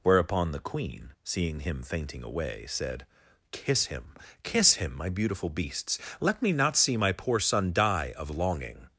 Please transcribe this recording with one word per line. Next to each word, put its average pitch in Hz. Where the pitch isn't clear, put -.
Whereupon 90
the 73
Queen, 62
seeing 80
him 73
fainting 71
away, 57
said, 65
"Kiss -
him, 62
kiss -
him, 65
my 80
beautiful 95
beasts! -
Let 190
me 208
not 147
see 127
my 101
poor 113
son 95
die 85
of 76
longing!" 71